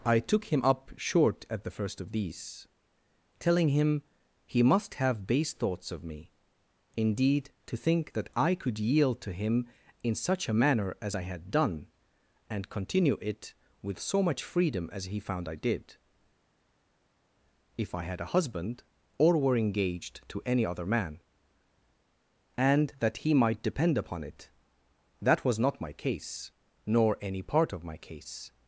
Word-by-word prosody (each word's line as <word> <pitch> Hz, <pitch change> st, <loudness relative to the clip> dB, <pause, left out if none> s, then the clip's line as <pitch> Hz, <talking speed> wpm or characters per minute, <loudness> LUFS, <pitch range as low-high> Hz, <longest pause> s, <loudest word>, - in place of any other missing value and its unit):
I 115 Hz, -1 st, +5 dB
took 215 Hz, -, +1 dB
him 145 Hz, -5 st, +1 dB
up 135 Hz, 0 st, +2 dB
short -, -, +3 dB
at -, -, -6 dB
the -, -, -6 dB
first -, -, -6 dB
of -, -, -10 dB
these, 105 Hz, -7 st, -6 dB, 0.7 s
telling 170 Hz, -2 st, +4 dB
him 150 Hz, +1 st, +3 dB, 0.5 s
he 120 Hz, -1 st, +3 dB
must 195 Hz, -, +4 dB
have 125 Hz, -7 st, 0 dB
base 145 Hz, +6 st, +2 dB
thoughts 90 Hz, -, -3 dB
of -, -, -8 dB
me, 80 Hz, 0 st, -11 dB, 0.7 s
indeed, 130 Hz, +6 st, +2 dB, 0.2 s
to 120 Hz, -, -5 dB
think 165 Hz, +4 st, 0 dB
that -, -, -4 dB
I 180 Hz, +3 st, +3 dB
could 125 Hz, -10 st, -4 dB
yield 125 Hz, +2 st, +3 dB
to 100 Hz, -, -6 dB
him 110 Hz, +6 st, 0 dB, 0.3 s
in 115 Hz, -2 st, 0 dB
such 185 Hz, -, 0 dB
a 110 Hz, -, -1 dB
manner 115 Hz, -5 st, +3 dB
as 105 Hz, -2 st, -3 dB
I 95 Hz, -, -3 dB
had 90 Hz, 0 st, -9 dB
done, 105 Hz, -, +1 dB, 0.6 s
and 100 Hz, -1 st, -6 dB
continue 140 Hz, -, +1 dB
it 105 Hz, -1 st, -7 dB, 0.3 s
with 100 Hz, -2 st, -6 dB
so 195 Hz, 0 st, +1 dB
much 165 Hz, -9 st, 0 dB
freedom 150 Hz, -, 0 dB
as 100 Hz, -2 st, -6 dB
he 105 Hz, +3 st, -5 dB
found 95 Hz, -4 st, -5 dB
I 80 Hz, -, -6 dB
did, -, -, -3 dB, 1.8 s
if -, -, -5 dB
I 90 Hz, -1 st, -4 dB
had 90 Hz, +1 st, -6 dB
a -, -, -9 dB
husband 120 Hz, -, -1 dB, 0.3 s
or 165 Hz, +4 st, +7 dB
were 135 Hz, -5 st, +3 dB
engaged 100 Hz, -5 st, -2 dB
to -, -, -7 dB
any 125 Hz, -2 st, +3 dB
other 90 Hz, -3 st, -4 dB
man; 95 Hz, -8 st, -1 dB, 1.4 s
and 140 Hz, +3 st, +4 dB
that 110 Hz, -1 st, +1 dB
he 155 Hz, 0 st, +1 dB
might 115 Hz, -5 st, +4 dB
depend 165 Hz, +1 st, +1 dB
upon 85 Hz, -3 st, -5 dB
it, 70 Hz, -, -14 dB, 0.7 s
that -, -, +4 dB
was 120 Hz, -4 st, +1 dB
not 135 Hz, +3 st, +1 dB
my 80 Hz, -2 st, -6 dB
case, 75 Hz, -, -5 dB, 0.3 s
nor 110 Hz, -1 st, +4 dB
any 95 Hz, -2 st, -5 dB
part 155 Hz, -, +2 dB
of 85 Hz, -, -9 dB
my 80 Hz, -2 st, -10 dB
case. -, -, -12 dB
115 Hz, 165 wpm, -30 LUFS, 95-145 Hz, 1.8 s, or